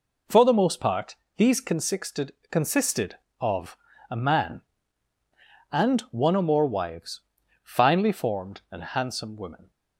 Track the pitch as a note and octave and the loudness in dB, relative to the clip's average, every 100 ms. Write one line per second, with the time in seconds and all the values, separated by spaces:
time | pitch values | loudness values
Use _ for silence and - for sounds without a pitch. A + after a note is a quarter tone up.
0 | _ _ _ G#3 B3 A3+ F#3 - A2 F#2+ | _ _ _ 6 6 6 2 2 -2 -2
1 | - - _ - A#3 B3+ - E3 - F#3+ | -6 -18 _ 0 2 2 -2 -4 -2 -6
2 | - - C3+ _ _ E3 D3 C#4+ C4 - | -6 -8 -8 _ _ -2 0 0 0 -2
3 | F#2 - _ _ A#2 F#2+ E2+ - _ - | -4 -8 _ _ -2 -2 -6 -20 _ -20
4 | - A#2 C3 D#3 F2+ - _ _ _ _ | -10 -4 0 0 -2 -10 _ _ _ _
5 | _ _ _ _ _ - _ D3 A3+ B3+ | _ _ _ _ _ -20 _ 0 2 0
6 | - A2+ D3 G3 E3+ D3+ D3 G2+ F2 E2 | -2 0 2 2 2 2 2 -2 -6 -8
7 | - - _ _ _ _ - - B2+ F3 | -14 -16 _ _ _ _ -6 2 4 4
8 | G#3+ F#3 A#2+ G2+ F#2+ F#2+ _ F#2+ F2 C3 | 0 -2 -4 -4 -8 -16 _ -14 -6 -6
9 | B2+ - A2 G#2+ F#2 - - _ _ | -6 -8 -12 -12 -14 -14 -20 _ _